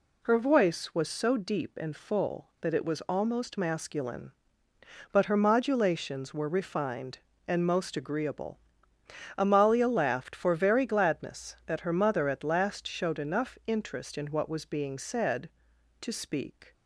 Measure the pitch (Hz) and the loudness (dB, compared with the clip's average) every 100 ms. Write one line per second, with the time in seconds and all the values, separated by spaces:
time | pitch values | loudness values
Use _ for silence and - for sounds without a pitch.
0 | _ _ - 233 254 302 185 - - 170 | _ _ 0 2 6 6 6 2 -4 -2
1 | 156 - 226 254 180 202 - - 160 151 | -2 0 0 0 0 -4 -4 -6 -8 -8
2 | - 208 160 - - _ 170 156 - 156 | -4 -2 0 -4 -14 _ -2 0 0 -4
3 | - 180 220 240 247 - 170 165 - 151 | -2 0 0 -2 -4 -2 -2 -2 -4 -6
4 | 123 - 135 _ _ _ _ _ - - | -4 -8 -12 _ _ _ _ _ -20 -20
5 | - 202 196 208 208 233 254 262 202 165 | 0 2 4 4 6 4 2 2 2 0
6 | - 135 131 151 151 185 180 165 139 123 | -4 -8 -8 -6 -2 -2 -2 -4 -4 -4
7 | 131 - _ _ - 175 175 180 185 156 | -8 -14 _ _ -2 0 2 0 -2 -8
8 | 127 147 151 - - - _ _ _ _ | -4 -4 -2 -4 -10 -12 _ _ _ _
9 | - - - - 196 202 208 233 240 226 | -20 -20 -14 0 4 8 8 6 4 2
10 | 139 127 - - 180 165 190 233 269 214 | 2 0 -4 -2 0 4 4 4 2 2
11 | 180 147 - - - - - 160 175 170 | 2 0 -8 -14 -16 -16 -8 -6 -2 2
12 | 208 190 143 131 147 170 202 - - - | 2 2 0 -2 0 0 0 -4 -12 -4
13 | 175 156 147 190 254 - - 220 - 127 | -4 -2 -2 -2 -2 -8 -2 -2 -2 -10
14 | 139 - 147 151 - 156 - 151 143 135 | -8 -8 -4 -4 -2 -6 -4 -6 -4 -6
15 | - 240 180 127 - _ _ _ _ _ | -6 -2 0 -2 -6 _ _ _ _ _
16 | - - - 147 - _ - _ | -10 -8 -6 -6 -6 _ -20 _